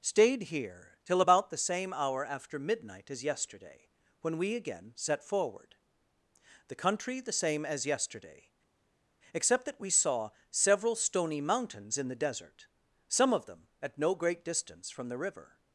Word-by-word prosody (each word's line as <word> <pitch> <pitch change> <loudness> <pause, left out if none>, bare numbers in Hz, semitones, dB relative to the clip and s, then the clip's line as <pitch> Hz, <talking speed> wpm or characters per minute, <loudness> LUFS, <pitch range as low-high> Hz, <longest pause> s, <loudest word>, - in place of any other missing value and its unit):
Stayed 230 +3 +6
here 130 - -8
till 180 +1 +3
about 185 +2 +7
the - - -8
same 185 +1 -1
hour 135 -2 -1
after 145 +1 -8
midnight 140 - -5
as 135 -3 -7
yesterday, 150 +1 -6 0.3
when 165 0 -3
we 190 +7 -1
again 115 - -9
set 150 +5 -2
forward. 200 -2 -4 0.9
The - - -11
country 215 +7 -1
the 240 -4 -8
same 155 -3 +1
as 145 -4 -2
yesterday, 145 -3 -4 0.8
except 250 +9 +4
that 285 -1 -7
we 195 -2 -8
saw 110 - +5 0.2
several 205 +3 +4
stony 170 -9 0
mountains 140 - -1
in 140 -2 -3
the 130 - -7
desert, 140 -1 -5 0.4
some - - +5
of - - 0
them - - -19
at - - -8
no 155 +5 +2
great 170 -1 -2
distance 165 - -3
from 125 -2 -10
the 120 - -6
river. 195 +5 -8
165 Hz, 160 wpm, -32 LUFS, 140-195 Hz, 0.9 s, about